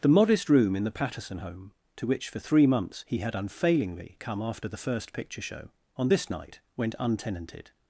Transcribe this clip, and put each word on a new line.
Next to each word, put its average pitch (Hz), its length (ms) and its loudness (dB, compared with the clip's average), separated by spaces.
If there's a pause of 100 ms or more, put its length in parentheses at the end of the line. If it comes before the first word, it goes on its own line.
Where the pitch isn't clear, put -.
The 147 60 2
modest 202 420 4
room 113 260 6
in 98 80 -4
the 104 60 -2
Patterson 104 500 -8
home, 92 360 -12 (240)
to - 100 -6
which - 220 -2
for - 100 -10
three 151 300 6
months 120 400 0
he 120 100 -2
had 104 160 -4
unfailingly 98 880 0
come 104 200 -6
after 110 280 -6
the 101 80 -8
first - 360 -6
picture - 300 -10
show, - 280 -12 (240)
on 127 140 -2
this - 220 2
night - 300 -10 (160)
went 110 240 -2
untenanted. 104 720 -6 (180)